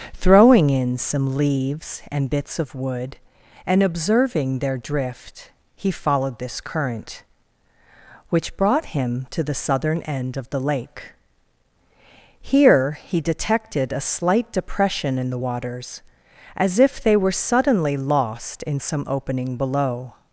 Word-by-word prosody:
Throwing 195 Hz, -, +8 dB
in 125 Hz, -2 st, 0 dB
some 135 Hz, +1 st, -2 dB
leaves 140 Hz, +1 st, -2 dB
and 140 Hz, -2 st, -2 dB
bits 145 Hz, +4 st, -4 dB
of 145 Hz, -6 st, -4 dB
wood, 130 Hz, 0 st, -6 dB, 0.5 s
and 185 Hz, +2 st, +4 dB
observing 170 Hz, -, +1 dB
their 135 Hz, -1 st, -2 dB
drift, 130 Hz, 0 st, -7 dB, 0.2 s
he 195 Hz, -, -2 dB
followed 135 Hz, -7 st, -1 dB
this 125 Hz, -1 st, -7 dB
current, 130 Hz, -9 st, -6 dB, 1.1 s
which 165 Hz, -1 st, -1 dB
brought 235 Hz, +11 st, +2 dB
him 130 Hz, -3 st, -3 dB
to 165 Hz, -, -2 dB
the 145 Hz, 0 st, -4 dB
southern 155 Hz, +4 st, -1 dB
end 130 Hz, -3 st, -5 dB
of 130 Hz, -2 st, -8 dB
the 140 Hz, -, -3 dB
lake. 135 Hz, -2 st, -5 dB, 1.3 s
Here 150 Hz, -, +5 dB
he 175 Hz, -3 st, -2 dB
detected 165 Hz, -, -2 dB
a -, -, -4 dB
slight 195 Hz, +10 st, 0 dB
depression 190 Hz, -6 st, -1 dB
in 130 Hz, 0 st, -3 dB
the 125 Hz, -1 st, -5 dB
waters, 125 Hz, 0 st, -7 dB, 0.5 s
as 190 Hz, +3 st, +1 dB
if 270 Hz, +1 st, +5 dB
they 215 Hz, -2 st, +5 dB
were 190 Hz, -2 st, +1 dB
suddenly 230 Hz, -, +2 dB
lost 135 Hz, -5 st, -2 dB
in 145 Hz, -3 st, -3 dB
some 145 Hz, +1 st, -4 dB
opening 130 Hz, -2 st, -4 dB
below. 130 Hz, -2 st, -2 dB
140 Hz, 135 wpm, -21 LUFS, 130-180 Hz, 1.3 s, Throwing